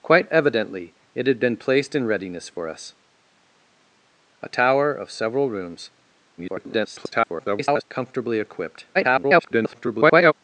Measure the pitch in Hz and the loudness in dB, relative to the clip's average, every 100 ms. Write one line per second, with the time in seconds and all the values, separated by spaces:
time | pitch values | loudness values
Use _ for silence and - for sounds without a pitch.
0 | - 170 190 160 143 117 101 95 85 _ | 4 4 4 2 2 0 -4 -8 -12 _
1 | _ 123 127 120 123 113 - 131 135 147 | _ -2 0 2 0 -2 0 0 0 -4
2 | 117 101 95 87 - - 82 78 - _ | -2 -2 -4 -10 -12 -10 -10 -10 -18 _
3 | _ _ _ _ _ _ _ _ _ _ | _ _ _ _ _ _ _ _ _ _
4 | _ _ _ _ - - 123 139 147 139 | _ _ _ _ -8 0 2 2 0 -2
5 | 95 - 113 131 139 104 87 82 - _ | -10 -6 -4 -2 -2 -4 -8 -12 -18 _
6 | _ _ _ - 90 92 - 113 107 - | _ _ _ -14 -10 -10 -4 -4 -4 -8
7 | - 117 113 82 - 104 135 143 - - | -6 -2 -2 -4 -4 -4 0 -2 -2 -8
8 | 123 135 120 110 104 - 82 - - 185 | -6 -6 -4 -4 -4 -8 -10 -10 -6 -2
9 | 127 131 135 175 - 117 110 - - 107 | 2 0 4 2 4 -2 -2 -4 -6 4
10 | 147 160 170 - | 6 8 6 4